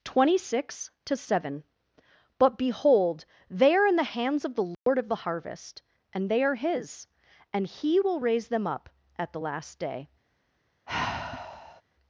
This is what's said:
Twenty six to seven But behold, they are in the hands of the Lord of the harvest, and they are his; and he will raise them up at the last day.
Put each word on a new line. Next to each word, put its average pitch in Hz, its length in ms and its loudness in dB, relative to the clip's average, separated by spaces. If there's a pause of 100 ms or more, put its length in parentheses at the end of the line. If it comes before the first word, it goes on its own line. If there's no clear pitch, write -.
Twenty 277 580 2
six - 280 -14 (160)
to 285 100 -2
seven 156 480 -4 (760)
But 262 180 6
behold, 226 680 2 (260)
they 254 240 6
are 403 100 4
in 381 120 4
the 320 60 2
hands 254 400 -2
of 262 120 -6
the 214 80 0
Lord 185 340 0
of 226 120 -4
the 208 140 -4
harvest, - 600 -8 (280)
and 190 160 -4
they 226 160 2
are 277 120 2
his; 247 500 -6 (480)
and 196 140 -2
he 311 320 0
will 370 240 0
raise 233 260 0
them 220 180 -2
up 151 260 -6 (280)
at 175 140 -6
the 156 80 -8
last 156 400 -8
day. 135 320 -8 (2000)